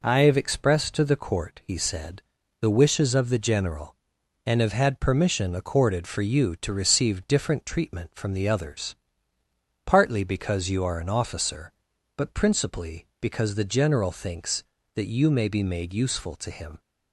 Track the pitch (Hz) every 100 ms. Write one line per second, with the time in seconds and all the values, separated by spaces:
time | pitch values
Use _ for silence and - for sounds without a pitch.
0 | 117 131 147 135 - - 143 151 - -
1 | 143 143 - 92 82 - - 87 - 85
2 | 76 95 _ _ _ _ 110 107 147 -
3 | 139 131 120 123 113 107 92 78 - _
4 | _ _ _ _ - 117 110 107 139 131
5 | - 131 175 - 92 87 - 139 120 90
6 | 87 - 101 139 110 82 - 98 95 -
7 | 120 95 - 143 - 143 - - 165 85
8 | 85 - 104 95 101 107 78 73 - -
9 | _ _ _ _ _ _ _ _ - 190
10 | 190 110 95 95 - 98 90 95 90 82
11 | 85 113 117 85 - 78 - _ _ _
12 | _ - 143 - 208 208 - - 82 82
13 | _ _ 110 - 110 101 101 113 151 135
14 | 92 - 98 85 - - _ _ _ -
15 | 104 117 156 135 107 104 95 87 85 98
16 | 131 - - - - - 80 82 _ _
17 | _